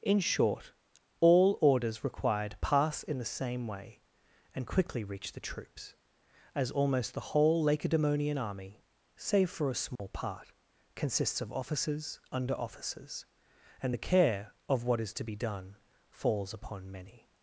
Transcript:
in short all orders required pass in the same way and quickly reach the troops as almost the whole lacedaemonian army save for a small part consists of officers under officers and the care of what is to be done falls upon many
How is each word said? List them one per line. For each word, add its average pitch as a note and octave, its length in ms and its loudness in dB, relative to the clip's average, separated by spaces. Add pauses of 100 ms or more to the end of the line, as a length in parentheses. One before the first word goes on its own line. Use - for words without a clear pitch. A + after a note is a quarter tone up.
in G3+ 180 4
short - 540 0 (460)
all F3+ 420 8
orders B2 420 4
required G#2+ 560 -2
pass D3+ 440 2
in C#3 160 -4
the A#2+ 140 -6
same B2 340 -4
way G2+ 340 -10 (540)
and B2+ 100 -4
quickly - 380 -2
reach G2 300 -8
the - 140 -12
troops - 460 -12 (640)
as C3 160 -2
almost C#3 420 0
the - 140 -6
whole D#3 360 4
lacedaemonian D3 720 2
army G2+ 460 -6 (340)
save F#3+ 360 2
for D3 180 0
a - 160 -2
small G#2 220 -8
part - 460 -8 (420)
consists - 440 -2
of A2 140 -6
officers D3+ 680 -4 (120)
under B2+ 240 -2
officers - 720 -8 (520)
and B2+ 140 -2
the A#2 140 -4
care B2 480 2 (160)
of B2 160 0
what A#2+ 160 2
is G#2+ 140 -6
to - 100 -6
be A2 100 -6
done G2+ 400 -6 (340)
falls G#2 440 -2
upon F#2+ 360 -10
many F#2+ 380 -14 (160)